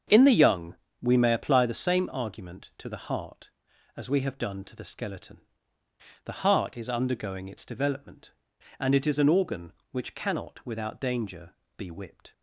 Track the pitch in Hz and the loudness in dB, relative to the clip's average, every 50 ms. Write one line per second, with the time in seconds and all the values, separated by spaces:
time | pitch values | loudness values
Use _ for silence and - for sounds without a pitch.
0 | _ - 202 226 262 285 233 160 143 117 98 87 85 85 - _ _ _ _ _ | _ 6 6 8 8 8 8 8 6 6 6 2 -6 -10 -12 _ _ _ _ _
1 | - 123 123 123 120 117 117 117 - - 139 127 123 117 113 - - 180 180 185 | 2 4 4 4 4 4 2 0 2 2 4 4 4 2 -2 -4 -2 0 0 0
2 | 185 - - 143 120 107 95 - 95 87 87 - - - _ - - 120 104 95 | 0 -2 -4 -4 -6 -6 -6 -10 -12 -12 -12 -14 -16 -20 _ -14 -10 -10 -10 -10
3 | - - 139 104 85 82 - _ - _ _ _ _ _ _ _ _ _ _ - | -6 -4 -4 -4 -4 -8 -14 _ -20 _ _ _ _ _ _ _ _ _ _ -14
4 | 113 123 139 143 131 139 - _ 120 101 98 98 95 - - - 104 - - - | -4 -2 -2 0 0 -2 -4 _ -6 -4 -4 -8 -10 -12 -14 -14 -14 -14 -10 -8
5 | 120 104 98 92 - - 85 87 _ _ _ _ _ _ _ _ _ _ _ _ | -8 -8 -8 -10 -14 -18 -20 -20 _ _ _ _ _ _ _ _ _ _ _ _
6 | - - - _ _ - 110 - - 196 202 135 101 - - 120 113 117 120 120 | -20 -20 -20 _ _ -12 -10 0 2 4 4 4 2 -2 -6 -8 -6 -4 -2 -2
7 | 127 123 127 113 - 98 95 92 92 95 101 - - - 117 110 139 143 139 139 | 0 -2 -2 -4 -4 -6 -6 -6 -8 -10 -12 -14 -12 -12 -6 -2 -2 -2 -2 -6
8 | _ - - - - - _ _ _ _ _ _ _ - - _ 135 135 139 139 | _ -18 -20 -20 -20 -20 _ _ _ _ _ _ _ -20 -12 _ 0 2 2 2
9 | 139 151 139 147 143 143 165 190 180 - 101 87 87 82 _ _ _ _ - 127 | 2 2 2 4 4 6 4 4 2 0 -4 -8 -8 -14 _ _ _ _ -6 -6
10 | 123 - _ - - 208 180 123 85 - _ - _ 123 113 107 110 110 - - | -6 -6 _ -6 -4 -4 -2 -2 -6 -8 _ -14 _ -8 -6 -4 -6 -6 -6 -4
11 | - 127 127 120 113 98 92 80 82 85 _ _ _ _ _ - 101 90 82 82 | -4 -2 -2 -2 -4 -6 -8 -14 -16 -18 _ _ _ _ _ -12 -12 -10 -8 -10
12 | 98 - _ _ _ - _ _ | -12 -12 _ _ _ -20 _ _